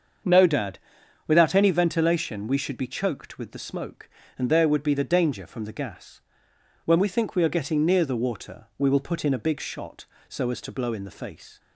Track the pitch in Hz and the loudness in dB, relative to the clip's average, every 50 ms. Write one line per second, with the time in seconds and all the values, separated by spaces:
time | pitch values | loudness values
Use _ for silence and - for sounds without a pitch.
0 | _ _ _ _ _ 175 175 185 190 160 143 123 104 98 - - _ _ _ _ | _ _ _ _ _ 4 6 6 6 6 2 0 -2 -4 -8 -12 _ _ _ _
1 | _ _ _ _ _ - 156 165 165 160 180 196 202 196 156 165 175 170 - 170 | _ _ _ _ _ 2 4 4 4 6 4 4 4 4 4 2 0 2 2 0
2 | 160 165 175 165 - - 113 101 104 113 135 139 - - 135 - 135 - - - | 2 2 0 0 -4 -6 -8 -8 -4 -2 -2 -2 -2 -6 -6 -6 -8 -8 -6 -4
3 | - 190 143 143 - _ - - 120 - - 123 - - - 180 147 104 - _ | -4 -4 -4 -4 -12 _ -12 -12 -12 -12 -10 -14 -12 -10 -8 -8 -8 -8 -10 _
4 | - _ _ - - - _ - 127 120 156 165 165 151 151 143 143 147 143 135 | -20 _ _ -20 -20 -20 _ -4 0 2 4 4 4 4 2 2 2 0 0 0
5 | 139 117 170 180 175 156 120 101 90 - - 120 107 107 110 - 139 113 87 - | 0 2 2 2 2 2 -2 -4 -10 -12 -10 -8 -8 -8 -6 -8 -8 -8 -10 -16
6 | - - - _ _ _ _ _ _ _ _ _ _ _ _ _ _ - 165 170 | -20 -20 -20 _ _ _ _ _ _ _ _ _ _ _ _ _ _ 2 2 2
7 | 196 202 - 233 226 - - 185 170 156 - 170 139 - 160 147 151 170 190 185 | 2 0 0 -2 -2 -2 0 0 0 2 0 -2 -2 0 0 0 2 2 2 2
8 | 165 127 131 113 120 127 110 - - - 92 85 - _ _ _ 139 139 139 139 | 2 0 0 -2 -2 -2 -4 -6 -10 -16 -16 -18 -20 _ _ _ 2 2 2 2
9 | 139 - 170 - - 147 135 120 - 160 151 139 - - - - - - - - | 0 -2 -4 -2 0 -2 -2 0 -2 -4 -4 -4 -8 -10 -10 -10 -10 -12 -14 -18
10 | - _ _ _ _ _ - - 131 120 123 - - - 101 135 123 120 117 101 | -20 _ _ _ _ _ -6 -4 -4 -4 -4 -6 -8 -10 -6 -4 -4 -4 -4 -4
11 | 98 98 - - 127 104 82 - - - - _ _ _ _ | -6 -10 -10 -10 -12 -12 -12 -14 -20 -20 -20 _ _ _ _